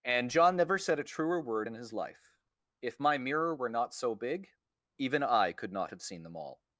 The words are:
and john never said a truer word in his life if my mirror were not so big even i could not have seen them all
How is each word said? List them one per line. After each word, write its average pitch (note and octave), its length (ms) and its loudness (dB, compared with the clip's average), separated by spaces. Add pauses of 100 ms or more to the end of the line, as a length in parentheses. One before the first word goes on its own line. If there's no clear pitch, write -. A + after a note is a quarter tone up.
and B2 280 0
john E3+ 240 6
never F3 220 4
said E3 220 0
a C#3+ 40 -4
truer D#3+ 380 0
word A2+ 280 -2
in A#2 80 -8
his A2+ 180 -12
life - 460 -8 (440)
if B2 180 -6
my D3 180 4
mirror D#3 380 -2
were B2+ 160 -4
not A#2 240 -2
so A#2+ 200 -2
big C#3 380 -6 (460)
even C3+ 240 0
i G#2 320 4
could F#2+ 180 -8
not F#2+ 180 -2
have G2 120 -12
seen F2 200 -12
them E2 140 -14
all C#2+ 260 -12 (180)